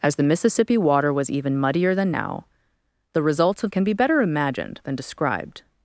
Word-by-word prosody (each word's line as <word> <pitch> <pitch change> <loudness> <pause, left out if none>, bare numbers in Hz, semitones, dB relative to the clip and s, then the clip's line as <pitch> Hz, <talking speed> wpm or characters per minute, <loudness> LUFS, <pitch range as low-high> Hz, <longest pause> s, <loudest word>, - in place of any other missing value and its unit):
As 145 0 +2
the 145 - 0
Mississippi 230 - +2
water 145 -6 +3
was 140 -1 -1
even 140 -1 -2
muddier 170 +8 +2
than 195 -1 0
now, 160 - -5 0.7
the 160 - +2
results 165 +7 +1
of 215 - -2
can 190 -1 0
be 215 - +1
better 275 +7 +3
imagined 150 - -2
than 135 - -5
described. 130 0 -5
160 Hz, 185 wpm, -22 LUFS, 140-200 Hz, 0.7 s, water